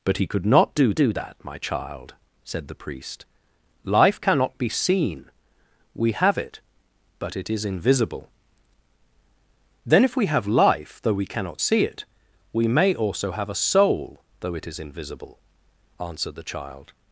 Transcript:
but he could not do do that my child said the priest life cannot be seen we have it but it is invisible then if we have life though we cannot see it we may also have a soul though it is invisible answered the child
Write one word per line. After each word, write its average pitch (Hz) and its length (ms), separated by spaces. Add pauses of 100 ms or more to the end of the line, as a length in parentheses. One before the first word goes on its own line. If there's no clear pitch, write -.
but 95 140
he 95 100
could 92 180
not 135 280
do 127 200
do 123 180
that 80 320
my 71 140
child 69 560 (300)
said 76 240
the - 60
priest - 520 (580)
life 117 360
cannot 143 380
be 123 100
seen 107 640 (640)
we 113 180
have 185 260
it 67 220 (580)
but 85 180
it 95 140
is 107 140
invisible 95 640 (1600)
then 165 180
if - 120
we 240 100
have 139 200
life 110 560
though 107 120
we 98 120
cannot 92 360
see 220 240
it - 200 (480)
we 117 160
may 165 260
also 101 380
have 101 180
a 101 40
soul 87 680 (160)
though 87 140
it 82 120
is 82 140
invisible 71 600 (600)
answered 82 360
the - 80
child 69 500 (180)